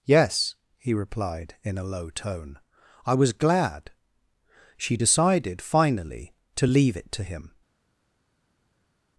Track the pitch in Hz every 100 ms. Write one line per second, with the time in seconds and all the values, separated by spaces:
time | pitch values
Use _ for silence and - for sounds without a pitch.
0 | - 151 139 - - - _ _ 123 107
1 | 98 - 95 82 82 - 107 95 95 92
2 | 82 - 107 90 73 69 _ _ _ -
3 | - 131 135 107 151 180 135 76 - _
4 | _ _ _ _ _ _ _ _ - 120
5 | 117 - 175 185 104 90 - 156 156 110
6 | 80 58 - _ _ - 127 135 135 87
7 | - - 98 80 69 _ _ _ _ _
8 | _ _ _ _ _ _ _ _ _ _
9 | _